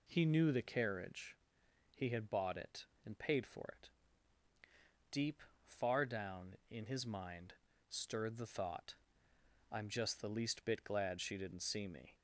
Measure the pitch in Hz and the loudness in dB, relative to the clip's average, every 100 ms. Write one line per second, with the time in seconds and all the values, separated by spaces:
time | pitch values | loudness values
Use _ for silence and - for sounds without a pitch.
0 | - 175 160 160 160 123 - 127 110 95 | 2 4 6 8 6 4 2 0 2 0
1 | 92 - - - _ _ _ _ _ - | -6 -10 -12 -16 _ _ _ _ _ -2
2 | 127 120 107 104 92 85 - - - _ | 0 0 0 0 0 -2 -6 -12 -16 _
3 | 110 104 - 143 - - - - - _ | -12 -6 2 2 0 -10 -10 -12 -20 _
4 | _ _ _ _ _ _ - - - _ | _ _ _ _ _ _ -20 -20 -20 _
5 | _ 143 147 147 - _ - - 120 131 | _ 0 0 -2 -20 _ -20 0 4 4
6 | 139 113 101 92 92 95 _ 113 110 131 | 4 0 -2 -6 -10 -14 _ -8 -4 -4
7 | 123 101 90 87 90 - _ _ _ - | -2 -4 -4 -8 -10 -16 _ _ _ -8
8 | - 113 113 113 113 - 90 80 - - | -4 -2 -2 -4 -6 -2 -2 -4 -10 -18
9 | _ _ _ _ - - _ 107 107 120 | _ _ _ _ -20 -20 _ -4 -2 0
10 | 107 - 107 107 117 - - 110 - 104 | 0 -2 -2 0 0 0 2 0 2 2
11 | 95 90 - 98 95 90 - 107 98 73 | 2 0 -4 -4 -4 -4 -2 -2 -4 -8
12 | 65 - | -14 -20